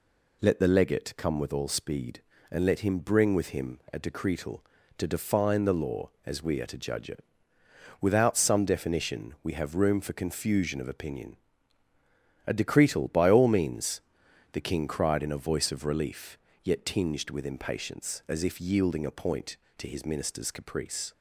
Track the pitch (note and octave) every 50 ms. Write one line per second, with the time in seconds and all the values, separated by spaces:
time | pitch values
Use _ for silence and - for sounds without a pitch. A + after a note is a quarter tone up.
0 | _ _ _ _ _ _ _ _ - G#2 - - F#2 F2+ F#2 F#2+ F#2 - C2+ -
1 | - - - - - E2+ D#2+ D2 C#2+ C2+ C#2+ C#2+ C#2+ C#2 - - _ - D2+ C#2
2 | B1 A#1+ - - _ _ _ _ _ _ - E2 F2+ F#2+ F2 - G#2+ G2+ F#2+ F2+
3 | D2 - G#2 G#2+ G#2+ G#2 G2 F2 D#2 - - D2 C2 B1+ B1+ - _ - - D2+
4 | - E2+ - - - G2 F2 - - - A1 - _ _ _ _ _ _ _ -
5 | F#2+ D#2+ F2 E2 - - - G#2 G2+ G#2 G#2 G#2 G2+ G2 F#2 E2 D2 B1+ A#1 -
6 | - - _ _ _ - C#2+ C#2+ D#2+ D#2+ D2+ B1+ A#1+ - - B1+ - - B1 A1
7 | - - - - _ _ _ _ _ _ _ _ _ _ _ - - - - _
8 | - G2 G2 G#2+ A2+ A#2+ - - - - G#2+ G2+ G2+ F#2+ F#2 E2+ - E2 E2+ D#2+
9 | - - - G#1+ G#1 A#1+ C#2 _ _ D#2+ D2 D2 D2+ C#2+ D#2 F2+ G2+ G2+ G2+ G2+
10 | - - - - F#2+ F2 - - - A2 G#2 G2 F2+ D#2 - C#2 B1+ C2 C#2 _
11 | - D2+ C#2 B1+ - - - _ _ _ _ _ _ _ _ _ _ _ _ _
12 | _ _ _ _ _ _ _ _ _ - G#2+ G#2 G#2 - - D3 D3 C#3 - D#2
13 | C2+ B1 - E2 E2+ F2+ G#2 A#2+ C3 A#2+ G#2+ G2 D#2+ C2 A#1+ A1+ - - - -
14 | _ _ _ _ _ _ _ _ _ _ - D#2+ - - F#2+ E2 D2+ C#2+ - -
15 | F2+ D#2+ D#2 D2 C#2+ D2+ D2 C#2+ C2+ D#2+ D#2+ D2+ - - D2 C2 D2 D2 D2 D#2
16 | D#2 - - - - - - _ _ _ _ _ _ F2+ - - _ - - A2
17 | F#2 D#2+ D2+ C#2+ - - C#2+ C#2+ C2+ C#2 C2+ C2+ - - B1 - - - - -
18 | - - - - _ - D#2+ D#2 F2 F2+ - - F2 F2+ G2 G2 F#2+ F2+ D#2+ D#2
19 | D2+ C#2+ - - - F#2 D2+ B1+ - - - _ _ _ _ - - B1+ C#2+ C2+
20 | C2 D2+ D#2 D2 - - - - A1 - - - - - - D2+ C2 - - -
21 | - - _ _